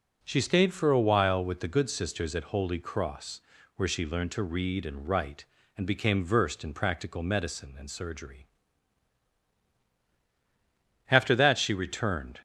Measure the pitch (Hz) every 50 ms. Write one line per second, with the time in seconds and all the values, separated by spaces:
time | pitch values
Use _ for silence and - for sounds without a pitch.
0 | _ _ _ _ _ - - 143 120 - - 175 190 185 180 - 165 151 139 127
1 | 113 107 107 101 98 95 92 92 90 90 87 - - 85 - 139 143 120 - -
2 | 95 78 - - 87 80 82 85 73 - - 104 95 87 90 82 - - - 107
3 | 90 76 73 - - - - - _ _ - - - _ _ - 98 85 - -
4 | 87 73 82 87 90 82 - 117 104 82 82 90 90 92 92 95 - 76 71 69
5 | 69 80 95 92 76 71 71 - - _ _ _ _ _ _ - 98 87 101 -
6 | - 110 98 98 90 82 107 117 95 73 - - - 78 71 - - 95 87 -
7 | - 85 - 90 82 90 104 101 82 78 - - - 71 67 67 69 71 - -
8 | 92 85 80 73 73 69 67 67 69 _ _ _ _ _ _ _ _ _ _ _
9 | _ _ _ _ _ _ _ _ _ _ _ _ _ _ _ _ _ _ _ _
10 | _ _ _ _ _ _ _ _ _ _ _ _ _ _ _ _ _ _ _ _
11 | _ - 131 131 - - 127 113 139 147 127 - - - 107 92 92 87 - -
12 | 120 104 90 76 65 64 60 -